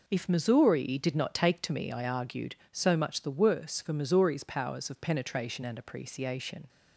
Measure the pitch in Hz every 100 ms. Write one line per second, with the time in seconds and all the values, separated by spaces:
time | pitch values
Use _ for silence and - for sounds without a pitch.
0 | _ 185 - 175 175 262 285 156 - 135
1 | 170 143 135 - 175 175 - 139 - 120
2 | 123 127 123 123 120 - _ - 185 165
3 | 151 - 147 135 214 165 160 - - 151
4 | 135 185 185 143 - 143 131 131 - 139
5 | - 156 123 135 120 - 123 113 - -
6 | 127 - 131 127 - - - _ _